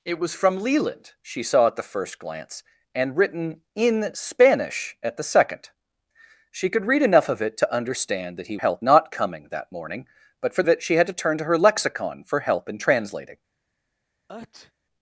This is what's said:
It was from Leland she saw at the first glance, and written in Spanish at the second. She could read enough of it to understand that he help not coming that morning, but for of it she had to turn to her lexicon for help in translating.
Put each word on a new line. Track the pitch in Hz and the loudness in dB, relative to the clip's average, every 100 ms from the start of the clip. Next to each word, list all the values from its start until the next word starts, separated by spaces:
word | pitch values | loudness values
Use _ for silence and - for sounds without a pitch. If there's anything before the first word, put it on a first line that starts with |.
It | 175 170 | -6 -4
was | 170 | -4
from | - 190 190 | 2 0 2
Leland | 226 294 143 - - _ | 0 0 0 -4 -20 _
she | - 127 | -12 -8
saw | 113 139 117 | 2 4 4
at | |
the | - | 2
first | - 104 87 - | -8 -6 -6 -8
glance, | 85 80 - - _ _ _ | -10 -10 -12 -18 _ _ _
and | 127 131 | -4 -2
written | 135 196 170 165 160 _ | 2 0 0 -8 -8 _
in | 208 233 220 208 | -2 0 0 -4
Spanish | - - - 262 175 82 - - - | -8 -14 4 6 6 -2 -6 -10 -6
at | 117 | -8
the | - | -6
second. | 151 202 - - - _ _ _ _ _ - _ _ | 2 4 4 -2 -16 _ _ _ _ _ -20 _ _
She | - 185 | -4 -2
could | 220 202 | -2 0
read | 285 | 2
enough | 262 170 147 | 6 6 6
of | 107 | -2
it | 110 - | -2 0
to | - | -2
understand | 120 120 127 - 98 90 87 | 0 -4 -6 -4 -4 -4 -10
that | 90 | -10
he | 104 | -2
help | 113 87 | -2 0
not | 120 151 156 | 4 4 4
coming | - 101 80 76 | -6 -4 -6 -10
that | 78 - | -12 -10
morning, | 87 78 104 135 _ _ _ | -12 -10 -12 -14 _ _ _
but | 165 | -4
for | - | 0
of | 170 | 2
it | 165 | 0
she | - | 2
had | 165 170 | 0 0
to | |
turn | 185 165 156 | -2 -4 -4
to | |
her | 156 165 | 0 4
lexicon | 202 208 - - 92 69 | 4 2 -6 -4 -8 -8
for | - 143 | -6 -4
help | 135 90 - | 0 -2 -4
in | 107 | -4
translating. | - 127 101 80 65 - _ _ _ _ _ _ _ _ _ 214 226 - - _ _ _ | 0 0 -2 -10 -14 -20 _ _ _ _ _ _ _ _ _ -18 -18 -20 -20 _ _ _